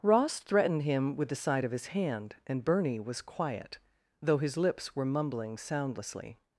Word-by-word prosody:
Ross 230 +9 +6
threatened 175 -6 +4
him 140 -1 +1
with 150 -1 -1
the 140 - -2
side 135 -1 +1
of 125 - -2
his 125 -1 -4
hand 140 - -2
and 130 -2 -3
Bernie 160 - +3
was 120 +3 -5
quiet, - - -5 0.4
though 150 -1 +5
his 145 -2 -1
lips 175 -2 0
were 135 -1 0
mumbling 130 -6 -2
soundlessly. 135 -6 -5
140 Hz, 175 wpm, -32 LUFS, 125-160 Hz, 0.4 s, Ross